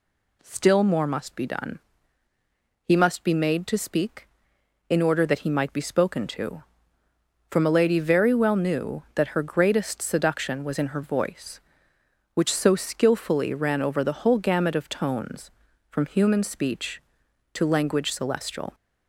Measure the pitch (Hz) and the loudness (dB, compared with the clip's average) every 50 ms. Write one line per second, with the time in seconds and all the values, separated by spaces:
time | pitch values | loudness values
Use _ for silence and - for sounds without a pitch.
0 | _ _ _ _ _ _ _ _ _ - - - - 190 196 196 208 202 175 160 | _ _ _ _ _ _ _ _ _ -16 -12 -8 -2 0 0 2 2 0 0 0
1 | 151 147 139 143 - - _ - 127 - - - - - - - _ _ _ _ | -2 -4 -6 -8 -8 -12 _ -10 -10 -8 -8 -10 -10 -12 -14 -16 _ _ _ _
2 | _ _ _ _ _ _ _ _ _ _ _ _ _ _ _ _ _ - 175 170 | _ _ _ _ _ _ _ _ _ _ _ _ _ _ _ _ _ 2 4 4
3 | 180 180 - - _ 180 165 160 156 156 160 170 180 - - 208 - - - 170 | 4 2 0 -2 _ 0 0 2 2 0 0 -2 -2 -4 -6 -6 -6 -4 -4 -4
4 | 175 226 _ - - _ _ _ _ _ _ _ _ _ _ _ _ _ 170 170 | -4 -4 _ -18 -20 _ _ _ _ _ _ _ _ _ _ _ _ _ 0 2
5 | 165 160 160 165 165 156 - - - 160 147 143 139 139 _ 143 147 - - 175 | 4 2 4 2 2 2 0 -2 0 -2 0 0 -2 -2 _ -8 -8 0 2 2
6 | 175 185 - - 104 - - - 107 - - 156 - _ _ _ _ _ _ _ | 2 2 0 -6 -6 -6 -6 -8 -8 -8 -8 -12 -18 _ _ _ _ _ _ _
7 | _ _ _ _ _ _ _ _ _ _ - 170 160 156 160 165 170 170 170 165 | _ _ _ _ _ _ _ _ _ _ 0 2 2 4 4 4 4 4 2 0
8 | 156 156 165 175 202 240 254 240 226 214 214 196 180 185 165 127 123 117 135 156 | 2 2 4 4 4 4 4 4 2 2 2 2 0 0 -2 -2 -4 -6 -8 -10
9 | - _ _ - 151 - - 165 151 151 - 170 175 196 214 220 202 - - - | -12 _ _ -2 -2 0 0 -6 -6 -2 2 2 4 4 4 2 -2 -4 -10 -10
10 | - - - 160 - 160 156 - - - 131 139 143 143 139 - 147 139 143 147 | -6 -2 0 2 2 0 0 -2 -6 -6 -6 -6 -4 -6 -2 -2 -4 -2 -4 -8
11 | 143 - 147 131 101 - - - - - - - _ _ _ _ _ _ _ _ | -6 -2 -2 -2 -2 -2 -6 -14 -18 -20 -20 -20 _ _ _ _ _ _ _ _
12 | _ _ _ _ _ _ _ - 170 - - - - 196 190 190 - - - - | _ _ _ _ _ _ _ 0 0 0 -2 4 4 4 4 4 -2 -10 0 4
13 | - 220 233 - - - 165 143 131 - 131 139 151 147 147 143 139 143 143 147 | 4 4 4 4 2 0 0 2 2 -2 -2 -2 0 0 0 0 0 0 0 0
14 | 135 147 147 - - 226 247 220 185 196 180 180 175 170 160 156 - - - - | -2 -2 -2 0 2 2 2 4 2 0 2 2 2 0 0 -2 -4 -6 -8 -4
15 | 156 139 131 117 - - - - - - _ _ _ _ _ _ _ _ - 147 | -4 -2 -2 -4 -6 -8 -12 -16 -16 -20 _ _ _ _ _ _ _ _ -4 -4
16 | 147 - - 196 202 208 208 208 202 - - _ 143 135 113 - - - - - | -4 0 0 2 2 4 2 0 -2 -4 -6 _ -4 -4 -4 -6 -8 -12 -12 -14
17 | _ _ _ _ _ _ _ _ _ _ _ - 170 151 160 151 151 147 147 147 | _ _ _ _ _ _ _ _ _ _ _ -2 0 2 2 2 0 0 -2 -2
18 | 147 - - - 131 135 131 - - - - - - - - _ _ _ _ _ | -2 -4 -6 -4 -4 -4 -4 -6 -8 -12 -10 -10 -10 -10 -12 _ _ _ _ _
19 | _ | _